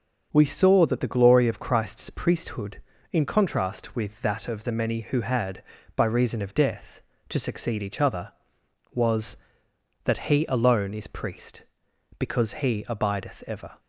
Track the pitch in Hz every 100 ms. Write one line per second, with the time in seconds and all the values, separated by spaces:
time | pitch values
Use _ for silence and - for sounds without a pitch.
0 | _ _ _ 151 151 - 185 196 156 127
1 | 123 123 123 127 120 113 - 120 107 -
2 | - - - 175 - - 104 - - _
3 | _ 170 143 - 190 123 92 - - 120
4 | 104 - 110 104 - 107 120 113 113 113
5 | 107 127 107 127 95 95 - - - -
6 | 113 117 123 113 98 - 135 101 - -
7 | _ _ _ 139 - - - 107 98 -
8 | 143 92 101 _ _ _ _ _ _ 123
9 | 117 113 110 - _ _ _ _ _ _
10 | - 117 - 143 156 127 123 117 98 107
11 | - - 104 - - - _ _ _ _
12 | _ - 131 - 113 - 135 107 - 110
13 | 104 101 - - - 107 98 -